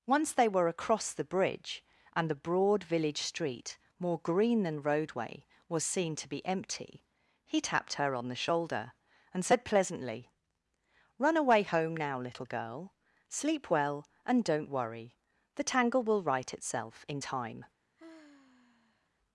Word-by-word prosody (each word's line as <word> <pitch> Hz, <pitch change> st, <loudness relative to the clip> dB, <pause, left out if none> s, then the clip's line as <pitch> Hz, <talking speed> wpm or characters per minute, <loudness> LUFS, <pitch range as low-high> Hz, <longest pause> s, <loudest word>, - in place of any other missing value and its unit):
Once 290 Hz, +4 st, +4 dB
they 250 Hz, -3 st, +6 dB
were 185 Hz, -5 st, +3 dB
across 205 Hz, +6 st, 0 dB
the 155 Hz, -, -4 dB
bridge, 180 Hz, +6 st, -1 dB, 0.3 s
and 165 Hz, -1 st, +1 dB
the 145 Hz, -3 st, -3 dB
broad 190 Hz, +5 st, +3 dB
village 160 Hz, -3 st, 0 dB
street, 140 Hz, -8 st, -4 dB, 0.2 s
more 175 Hz, -2 st, -1 dB
green 205 Hz, +7 st, +3 dB
than 155 Hz, -4 st, -3 dB
roadway, 145 Hz, -4 st, -2 dB, 0.2 s
was 160 Hz, -3 st, 0 dB
seen 170 Hz, -5 st, 0 dB
to -, -, -7 dB
be 145 Hz, -1 st, -7 dB
empty, 190 Hz, +1 st, -5 dB, 0.4 s
he 315 Hz, 0 st, 0 dB
tapped -, -, 0 dB
her 140 Hz, -3 st, 0 dB
on 125 Hz, 0 st, -5 dB
the 125 Hz, -, -6 dB
shoulder 165 Hz, -6 st, -1 dB, 0.4 s
and 185 Hz, -1 st, -3 dB
said 245 Hz, -1 st, +5 dB
pleasantly: 160 Hz, -, 0 dB, 0.9 s
"Run 310 Hz, +5 st, +5 dB
away 245 Hz, -8 st, +7 dB
home 165 Hz, -4 st, 0 dB
now, 145 Hz, -4 st, -2 dB
little 125 Hz, +1 st, -9 dB
girl. 120 Hz, -, -7 dB, 0.4 s
Sleep 305 Hz, 0 st, -1 dB
well, 145 Hz, 0 st, +2 dB, 0.2 s
and 245 Hz, 0 st, +4 dB
don't 155 Hz, -5 st, 0 dB
worry. 120 Hz, -3 st, -5 dB, 0.4 s
The 285 Hz, -, -2 dB
tangle 255 Hz, -1 st, +4 dB
will 215 Hz, -4 st, +2 dB
right 130 Hz, -4 st, 0 dB
itself 115 Hz, +1 st, -6 dB
in 145 Hz, -2 st, -6 dB
time." 135 Hz, -, -6 dB
165 Hz, 145 wpm, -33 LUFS, 140-205 Hz, 0.9 s, away